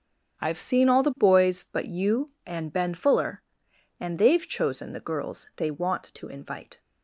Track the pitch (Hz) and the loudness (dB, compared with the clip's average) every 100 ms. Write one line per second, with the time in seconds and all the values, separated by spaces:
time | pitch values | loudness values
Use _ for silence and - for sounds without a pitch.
0 | _ _ _ _ 156 165 - 254 262 254 | _ _ _ _ -6 -2 0 2 4 4
1 | 277 254 196 185 185 185 - 160 - 170 | 2 4 6 6 4 0 -4 -6 -6 -2
2 | 196 233 302 _ - 170 160 180 175 170 | 0 0 -4 _ -10 -8 -4 -2 -2 0
3 | 285 220 131 196 _ _ _ _ _ _ | 2 2 0 -8 _ _ _ _ _ _
4 | 175 170 220 339 - - 156 131 127 123 | -8 2 4 4 -2 -2 -2 -2 -6 -8
5 | - 156 - - - - 156 147 180 185 | -6 -6 -2 -4 -4 -4 -6 -2 -4 -4
6 | - - - 139 - 143 - - _ _ | -8 -16 -14 -14 -12 -12 -12 -20 _ _